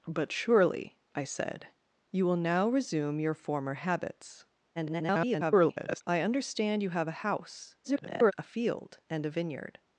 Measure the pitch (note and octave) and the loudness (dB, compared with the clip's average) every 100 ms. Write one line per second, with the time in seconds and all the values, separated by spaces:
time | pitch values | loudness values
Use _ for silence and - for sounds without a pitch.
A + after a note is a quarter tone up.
0 | - E3 C#3+ - - A3+ F3 - - _ | -6 -4 -4 -4 4 6 6 2 -8 _
1 | _ - C3+ - - - - _ _ _ | _ -8 -6 -4 -6 -6 -14 _ _ _
2 | _ F#3+ F3+ F3 E3 F3 G#3+ C4 B3 D#3+ | _ 0 2 2 2 2 2 0 0 0
3 | D3 D3+ D#3 D#3 - D3 C3+ C3+ E3+ E3+ | 0 0 0 -2 -2 -2 -2 -4 -2 -2
4 | - - - - - _ _ E3 D#3 E3 | -2 -10 -20 -20 -20 _ _ -6 -4 -2
5 | E3 G3 A#3+ F3+ D#3+ G3 E3 - - - | 0 0 2 0 4 6 6 2 -6 -6
6 | - F3 F3+ C4 B3+ - G#3+ G#3+ G3 F3 | -2 0 0 -2 -4 -2 0 0 0 -2
7 | D#3 D#3+ G#3+ F3+ - - - _ - C#4 | -2 -4 -4 -4 -6 -18 -20 _ -4 -4
8 | - - A3 - - A3+ A#3 - - - | -4 4 4 4 -8 -2 -2 -2 -8 -20
9 | _ D#3+ D3+ D#3 E3+ C3+ - - _ | _ -4 -2 -2 -4 -6 -10 -16 _